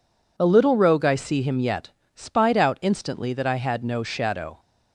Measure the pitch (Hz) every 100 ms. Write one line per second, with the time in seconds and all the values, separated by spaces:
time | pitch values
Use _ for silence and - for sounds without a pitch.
0 | _ _ _ _ 175 208 277 240 180 160
1 | 147 139 - 143 135 131 123 92 - _
2 | _ - - 226 220 220 143 - 190 208
3 | - 104 120 127 131 127 131 120 120 120
4 | 113 - 110 95 78 - _ _ _